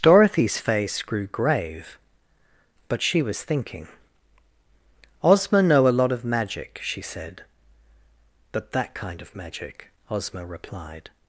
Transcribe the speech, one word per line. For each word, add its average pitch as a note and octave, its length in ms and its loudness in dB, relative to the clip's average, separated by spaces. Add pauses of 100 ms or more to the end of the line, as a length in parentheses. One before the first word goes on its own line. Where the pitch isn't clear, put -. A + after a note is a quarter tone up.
Dorothy's F3 560 6
face G#2+ 460 -2
grew G2+ 240 -4
grave; F#2+ 720 -4 (880)
but A#2 140 -2
she - 200 0
was A2 220 -4
thinking. A#2 440 -6 (1400)
"Ozma G3 380 6
know D3 260 6
a - 20 8
lot B2+ 220 2
of A#2+ 140 -4
magic," A#2 560 -4
she - 200 -8
said. E2+ 400 -12 (1120)
"But G#2+ 180 -6
that B2+ 220 -4
kind F2 260 -10
of D#2+ 160 -18
magic," - 540 -14 (200)
Ozma F#2+ 360 -6
replied. E2 640 -14 (180)